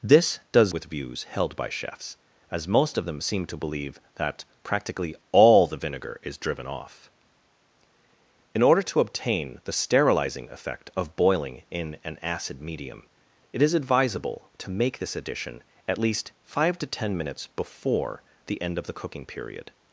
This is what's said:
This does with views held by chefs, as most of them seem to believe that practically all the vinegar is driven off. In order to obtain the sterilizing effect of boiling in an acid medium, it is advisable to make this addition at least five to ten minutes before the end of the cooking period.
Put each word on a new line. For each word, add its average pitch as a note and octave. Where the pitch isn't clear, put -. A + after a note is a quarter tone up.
This C#3+
does G#2+
with D#2+
views C2+
held D#2+
by A#1
chefs, -
as E2+
most B2+
of F2
them D#2
seem F#2
to E2+
believe D2
that D2
practically F2+
all G2+
the D2
vinegar C2+
is D2+
driven C2
off. -
In A2
order E3
to -
obtain F#2+
the E2
sterilizing D#2+
effect -
of E2
boiling E2
in E2
an D#2
acid E2
medium, C#2+
it B2
is D#3
advisable B2
to -
make A2+
this -
addition -
at F#2+
least A2+
five F3
to -
ten G#2
minutes D2+
before E2
the -
end F2
of E2+
the E2
cooking D#2
period. G#1+